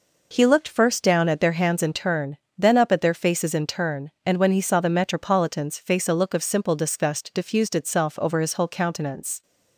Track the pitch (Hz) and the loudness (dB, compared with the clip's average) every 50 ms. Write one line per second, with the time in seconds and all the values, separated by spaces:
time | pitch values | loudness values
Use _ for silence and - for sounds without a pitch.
0 | _ _ _ _ _ _ - - 247 247 277 311 - - - - 220 247 - - | _ _ _ _ _ _ 2 4 6 6 6 4 2 -2 2 2 2 2 2 0
1 | - 190 175 170 170 170 156 151 185 170 165 165 180 170 175 170 170 156 156 - | 2 2 4 4 2 2 2 2 0 0 2 0 0 0 0 0 -2 -2 -4 -4
2 | - 190 170 156 143 139 147 _ _ _ _ - 185 214 233 240 233 - 196 170 | -4 -2 -2 -2 -4 -6 -10 _ _ _ _ 2 4 4 6 6 4 4 2 2
3 | - 170 170 - - 180 175 - - 160 180 160 151 - - - 175 165 147 139 | 2 0 0 2 0 0 0 0 -2 -2 -2 -2 -2 -4 -4 -4 -4 -4 -4 -6
4 | 139 151 _ _ _ 185 185 180 190 190 190 190 190 - 202 175 180 170 170 175 | -10 -12 _ _ _ -2 2 2 2 2 2 0 0 2 0 2 2 2 2 0
5 | 185 - - 160 - - 196 190 170 156 - 170 147 147 - - _ - 185 185 | 0 0 -4 -6 -2 0 0 2 2 0 -2 -4 -6 -6 -8 -10 _ -2 -2 0
6 | - - 165 170 185 - - 170 - - - 202 202 185 165 151 160 151 - - | 0 0 0 0 0 0 -2 -4 -2 -2 -2 -2 0 -2 -2 -2 -2 -4 -2 -2
7 | - 147 151 - - - _ 185 175 - - 220 220 - - 165 - - - 180 | -2 -2 -2 -4 -10 -6 _ -8 -6 -2 0 0 0 0 -2 -4 -4 -2 -2 -2
8 | 160 156 - - - 160 170 160 160 156 - - 175 165 - - 180 175 165 - | -2 -2 -4 -4 -4 -2 0 -2 -2 -2 -2 -4 -4 -4 -2 -4 -4 -4 -4 -6
9 | 151 143 135 139 - - - - _ _ _ _ _ _ _ | -8 -8 -8 -8 -10 -10 -10 -10 _ _ _ _ _ _ _